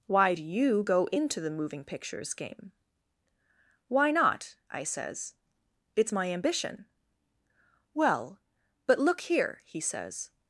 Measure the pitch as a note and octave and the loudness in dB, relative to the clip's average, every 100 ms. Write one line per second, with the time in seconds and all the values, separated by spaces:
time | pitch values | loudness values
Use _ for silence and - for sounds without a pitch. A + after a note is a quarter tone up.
0 | - G3 F#3+ E3+ D#3 G3 C#4 G#3 G#3 F3+ | 2 4 4 2 -2 0 2 2 4 2
1 | - D4 D4+ - D#3+ D#3 D3+ D3 C#3 - | 2 0 0 -2 -4 -4 -6 -6 -10 -12
2 | - - - - C3+ - F#3+ _ _ _ | -10 -10 -8 -10 -10 -12 -20 _ _ _
3 | _ _ _ _ _ _ _ _ _ C4 | _ _ _ _ _ _ _ _ _ 4
4 | D4 D#4+ A#3+ - - - _ - C#3 - | 4 4 2 0 -10 -16 _ -8 -6 -6
5 | - - - _ _ _ _ _ _ - | -8 -10 -12 _ _ _ _ _ _ 0
6 | A3 G3 F3+ F3 C#4 F4 - - - _ | 2 0 -2 0 0 -2 -6 -10 -20 _
7 | _ _ _ _ _ _ _ _ _ D4 | _ _ _ _ _ _ _ _ _ 2
8 | D4+ C3+ A#2+ G3 _ _ _ _ - - | 2 2 -4 -16 _ _ _ _ 2 4
9 | C#4+ F4 - E4 - - _ D#3+ - - | 4 2 0 0 0 -4 _ -6 -6 -6
10 | F2+ - - _ | -10 -10 -14 _